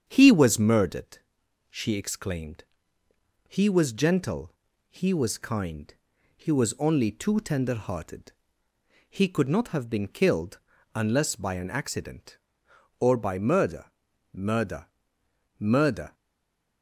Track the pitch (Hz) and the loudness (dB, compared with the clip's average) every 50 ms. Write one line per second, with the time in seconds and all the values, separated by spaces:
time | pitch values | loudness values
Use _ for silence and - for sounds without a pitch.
0 | _ _ - - 269 277 226 156 139 117 - - 107 107 113 110 95 80 - 65 | _ _ 6 8 10 10 10 10 6 6 6 4 2 4 4 4 2 2 -2 -10
1 | - _ - - _ _ _ _ _ _ _ _ _ _ - - - 123 107 101 | -12 _ -20 -20 _ _ _ _ _ _ _ _ _ _ -14 -8 -4 -4 -4 -4
2 | - - - - - 104 90 82 78 76 78 - - _ _ _ _ _ _ _ | -6 -8 -12 -8 -6 -6 -6 -6 -8 -12 -14 -18 -20 _ _ _ _ _ _ _
3 | _ _ _ _ _ _ _ _ _ _ - 185 196 208 185 180 160 131 113 104 | _ _ _ _ _ _ _ _ _ _ -2 0 0 2 4 2 2 0 0 0
4 | 143 165 185 185 180 - 87 71 69 - _ _ _ _ _ _ _ _ _ - | 0 2 2 0 -2 -4 -8 -8 -10 -14 _ _ _ _ _ _ _ _ _ -4
5 | 180 190 190 160 120 104 - - - - 117 104 95 85 78 73 76 - _ _ | -2 -2 0 0 -2 -2 -4 -8 -8 -6 -4 -4 -4 -6 -8 -12 -16 -18 _ _
6 | _ _ _ _ _ _ _ _ - 160 151 135 120 110 - - 147 156 165 143 | _ _ _ _ _ _ _ _ -4 -2 0 0 0 -2 -2 -2 -2 0 2 2
7 | 117 104 104 _ - 208 208 214 - - 151 135 127 120 123 110 - - 92 82 | 0 -2 -4 _ -4 -2 -2 -2 -2 -4 -4 -2 -2 -4 -4 -6 -8 -8 -10 -10
8 | 78 - - - - - _ _ _ _ _ _ _ _ _ _ _ _ _ _ | -10 -12 -18 -18 -18 -20 _ _ _ _ _ _ _ _ _ _ _ _ _ _
9 | _ _ _ - 196 185 185 160 143 123 156 220 240 - - 151 123 117 117 104 | _ _ _ -2 -2 0 2 -2 0 0 0 -2 -2 -2 -6 -6 -4 -4 -4 -4
10 | 101 - _ - 190 180 120 80 82 101 - _ _ _ _ _ _ _ _ 110 | -4 -6 _ 0 2 2 2 0 -4 -8 -14 _ _ _ _ _ _ _ _ -4
11 | 110 107 113 139 156 - - - 104 98 92 90 90 90 - 135 - - - 104 | -2 0 0 0 -2 -2 -6 -6 -6 -6 -6 -6 -8 -6 -8 -8 -8 -8 -10 -10
12 | - - 64 - _ - - _ _ _ _ _ _ _ - _ _ _ _ _ | -10 -10 -16 -18 _ -20 -20 _ _ _ _ _ _ _ -20 _ _ _ _ _
13 | 123 123 127 117 107 101 92 95 101 123 170 196 160 98 78 69 - _ _ _ | 2 2 2 2 -2 -4 -4 -2 -2 0 2 2 0 -2 -4 -12 -18 _ _ _
14 | _ _ _ _ _ _ - 90 95 104 110 113 113 92 85 73 - _ _ _ | _ _ _ _ _ _ -12 -8 -4 -2 -2 -2 -2 -4 -8 -14 -14 _ _ _
15 | _ _ _ _ _ _ _ _ _ _ _ _ 104 104 117 135 156 147 117 90 | _ _ _ _ _ _ _ _ _ _ _ _ -2 0 2 2 2 0 -2 -4
16 | 76 - _ _ _ _ _ _ _ _ _ _ _ _ _ _ | -12 -14 _ _ _ _ _ _ _ _ _ _ _ _ _ _